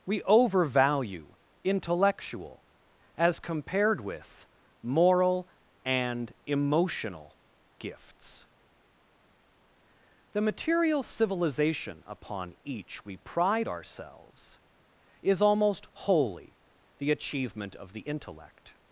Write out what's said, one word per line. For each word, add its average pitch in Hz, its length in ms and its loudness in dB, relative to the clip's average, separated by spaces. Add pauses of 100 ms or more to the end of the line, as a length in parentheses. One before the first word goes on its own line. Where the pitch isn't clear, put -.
We 208 180 -2
overvalue 139 1120 4 (280)
intellectual 175 1000 -2 (500)
as 170 240 2
compared 185 600 -2
with 87 460 -10 (340)
moral 180 680 4 (380)
and 123 480 -2 (120)
emotional 143 920 -2 (400)
gifts. - 720 -12 (1800)
The 208 100 0
material 311 600 0
civilization 156 1040 -2
upon 92 560 -8
each 123 420 -10
we 98 120 -10
pride 190 520 -2
ourselves - 920 -12 (640)
is 190 200 2
almost 208 500 2
wholly 120 680 0 (400)
the 143 140 0
achievement 120 640 -4
of 95 180 -14
the 110 80 -10
intellect. 82 800 -12 (140)